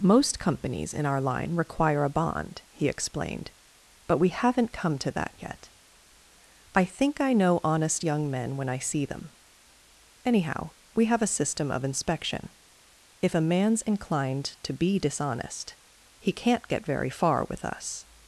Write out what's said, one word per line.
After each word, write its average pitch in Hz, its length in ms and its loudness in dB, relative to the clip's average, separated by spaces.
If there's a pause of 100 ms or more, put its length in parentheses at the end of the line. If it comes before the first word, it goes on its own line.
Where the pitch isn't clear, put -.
"Most 220 360 6
companies 123 560 -2
in 147 100 -2
our 139 160 0
line 131 320 -2
require 156 500 0
a 143 60 2
bond," 143 640 -4
he - 180 -2
explained, - 600 -6 (560)
"but 139 100 2
we 175 120 4
haven't 240 440 0
come 156 240 -2
to 135 140 -4
that - 260 -6
yet. - 320 -14 (1040)
I 185 120 4
think 285 360 -2
I 269 120 2
know 180 300 4
honest 160 400 0
young 151 300 -2
men 127 240 -4
when 139 140 -4
I 127 100 -4
see 143 260 -2
them. - 280 -12 (880)
Anyhow 190 480 2 (240)
we 226 120 6
have 226 140 4
a 208 140 0
system 147 340 0
of 127 140 -2
inspection. - 680 -4 (720)
If 180 140 2
a 160 140 4
man's 208 320 4
inclined 139 840 -2
to - 80 -6
be 175 280 2
dishonest - 760 -4 (420)
he - 140 0
can't - 380 0
get - 160 -2
very 131 240 0
far 151 340 2
with - 220 -6
us." - 400 -8 (240)